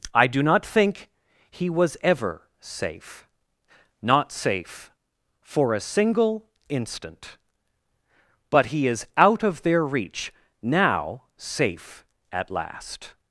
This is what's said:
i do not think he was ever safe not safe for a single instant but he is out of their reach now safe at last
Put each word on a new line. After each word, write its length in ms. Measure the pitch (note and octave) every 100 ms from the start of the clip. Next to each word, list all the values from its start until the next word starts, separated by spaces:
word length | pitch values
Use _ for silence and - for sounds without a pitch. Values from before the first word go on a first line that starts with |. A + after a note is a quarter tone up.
| -
i 140 | A#2 B2+
do 160 | C3+
not 220 | D3 F#3
think 440 | - A3 G3+ G3 - _ _ _ _
he 200 | - F3+
was 280 | E3 F3 -
ever 480 | F3 D3+ G#2 D#2+ _ _
safe 680 | - - F2+ D#2+ - - _ _ _ _ _ - _ _
not 280 | A2 C#3 -
safe 580 | - C#3+ F#2+ E2+ - - _ _ _ _ _
for 340 | _ D#3 C3
a 40 | G#2+
single 680 | - - G#3+ A3+ A3+ A3 _ _ _
instant 680 | C#3+ A2+ - E2 E2 - - _ _ _ _ _ _ _ _ _ _ _
but 180 | D3 A2+
he 200 | D3+ C3
is 180 | A#2 -
out 280 | - F#3+ A3
of 180 | G#3+ D#3
their 240 | E3+ E3+
reach 480 | D3 C3+ F2+ - - _ _ _
now 580 | A2 E3 F#3 F2+ D2+ A#2 _ _
safe 680 | - - B2 E2+ - - _ _ _
at 180 | F2+ F#2+
last 640 | F2+ D#2+ - - - - _ _